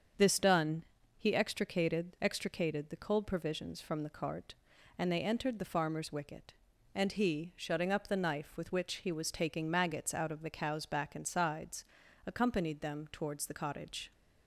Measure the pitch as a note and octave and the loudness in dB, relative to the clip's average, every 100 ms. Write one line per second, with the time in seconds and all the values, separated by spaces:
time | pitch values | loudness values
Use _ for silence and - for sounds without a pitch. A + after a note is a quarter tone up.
0 | _ - G3 - G3 F3+ D#3 D#3+ - _ | _ 6 6 8 6 6 6 0 -4 _
1 | _ _ G#3+ E3 - - G3+ F3+ E3 E3 | _ _ 2 4 0 0 -2 2 2 2
2 | F3 - G3 - G3+ - E3 D3 D3 E3 | -2 -2 -2 0 -6 0 0 0 -6 -10
3 | - G#3+ G#3 F#3 D#3 D#3 E3 E3 - D#3 | 0 0 2 -2 -2 -4 -6 -10 -4 -4
4 | D3+ - D3 D#3+ - - _ - - - | -4 -4 -6 -6 -12 -20 _ -20 -16 -2
5 | F3+ E3+ G3 A#3 C4 A3 F3+ E3+ D#3+ D#3+ | 0 2 0 0 -2 -4 -2 0 0 -2
6 | D#3+ D3 C#3+ - - - _ _ _ G3 | -4 -8 -8 -16 -18 -20 _ _ _ -2
7 | G3 F#3+ G3+ D3+ E3+ - - E3 F3+ G3+ | 0 2 2 2 -4 -10 -2 0 2 0
8 | - G3 F3 D3 D#3 - E3+ F#3 F3+ - | 0 0 2 -2 -6 -10 -2 -2 0 -4
9 | F#3+ D#3+ D#3+ - E3+ - D#3+ F3 F3+ D3+ | -2 -2 -4 0 -2 0 2 2 2 0
10 | - - D#3+ D3+ D#3+ - D3+ D#3 - D3+ | -4 -2 -2 -4 -8 -4 -2 -2 -2 -4
11 | D3 D3 D3+ F3+ E3+ D#3 - - - - | -4 -6 -4 0 0 0 -8 -12 -14 -20
12 | - - - - A#3+ A3 E3 D3+ D3+ D3 | -20 -12 -10 0 2 2 0 -2 -6 -6
13 | D3+ - D3+ D3 - - D3+ D3+ D#3 - | -10 -4 -4 -4 -8 -4 -4 -4 -8 -10
14 | - _ _ _ | -10 _ _ _